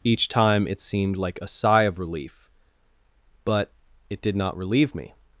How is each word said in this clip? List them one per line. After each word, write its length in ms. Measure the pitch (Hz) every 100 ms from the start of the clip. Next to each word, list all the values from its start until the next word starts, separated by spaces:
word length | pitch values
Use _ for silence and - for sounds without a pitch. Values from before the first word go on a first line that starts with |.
Each 240 | 120 113 -
time 400 | 120 110 104 101
it 120 | 98
seemed 380 | - 101 98 95
like 220 | 92 -
a 60 | -
sigh 360 | - 110 110
of 160 | 107 87
relief, 500 | 85 82 69 _ _ _ _ _ _ _ _ _ _ _
but 260 | - 107 - _ _ _ _
it 120 | 101
did 140 | 110
not 220 | 98 95 -
relieve 380 | 92 123 147
me. 200 | 85 64 _ _ _